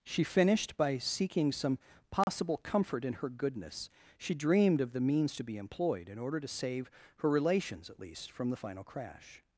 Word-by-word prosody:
She 165 Hz, -, +1 dB
finished 190 Hz, +6 st, +4 dB
by 140 Hz, -4 st, +2 dB
seeking 165 Hz, +3 st, +1 dB
some 135 Hz, -1 st, 0 dB, 0.3 s
possible 190 Hz, -5 st, +1 dB
comfort 200 Hz, -7 st, -1 dB
in 125 Hz, -, -2 dB
her 145 Hz, +3 st, -5 dB
goodness, 125 Hz, -4 st, -5 dB, 0.3 s
she -, -, -3 dB
dreamed 170 Hz, +1 st, +5 dB
of 125 Hz, -2 st, -3 dB
the 130 Hz, -, -3 dB
means 145 Hz, +3 st, +2 dB
to -, -, -6 dB
be 110 Hz, -2 st, -8 dB
employed 100 Hz, -, -3 dB
in 100 Hz, +3 st, -12 dB
order 135 Hz, +6 st, -3 dB
to 140 Hz, -, -9 dB
save 130 Hz, -1 st, -4 dB, 0.3 s
her 155 Hz, -, +2 dB
relations 150 Hz, -, +1 dB
at -, -, -19 dB
least 85 Hz, -4 st, -11 dB
from 125 Hz, -1 st, -3 dB
the 125 Hz, -, -2 dB
final 95 Hz, -5 st, -10 dB
crash. -, -, -12 dB
140 Hz, 190 wpm, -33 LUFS, 125-165 Hz, 0.3 s, dreamed